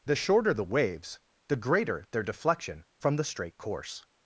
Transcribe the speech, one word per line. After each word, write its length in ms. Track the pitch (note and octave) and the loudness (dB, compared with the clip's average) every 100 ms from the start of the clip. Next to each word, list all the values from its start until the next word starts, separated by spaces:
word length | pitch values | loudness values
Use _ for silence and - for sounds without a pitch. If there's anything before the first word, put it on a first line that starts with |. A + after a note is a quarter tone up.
The 100 | - | 0
shorter 380 | C#3+ - G#3 G#3+ | 0 6 4 6
the 100 | A2+ | 0
waves 560 | F#2 B2+ A2+ E2 - - _ _ - | 0 2 0 -2 -12 -18 _ _ -4
the 80 | |
greater 480 | C3+ A2 F3+ A#3 E2+ - | -2 2 2 2 -4 -4
their 120 | A#2 | -4
deflection 640 | G#2 G#2 D#3 E3 - D#2+ - _ | -4 -2 0 0 -4 -12 -16 _
from 180 | C#3+ D3 | 0 0
the 60 | |
straight 340 | D3+ - E2+ - | -2 -4 -8 -8
course. 480 | A2 E2 - - _ _ | -6 -6 -8 -14 _ _